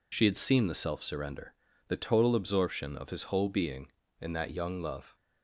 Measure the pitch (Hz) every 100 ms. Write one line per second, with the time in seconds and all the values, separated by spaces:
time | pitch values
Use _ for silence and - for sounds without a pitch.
0 | _ - 107 95 - 131 98 78 82 76
1 | - 76 73 69 - _ _ _ _ 90
2 | - 113 120 120 92 98 90 - 71 67
3 | - 110 - 95 101 98 82 65 71 _
4 | _ _ 82 80 80 90 87 92 80 69
5 | - _ _ _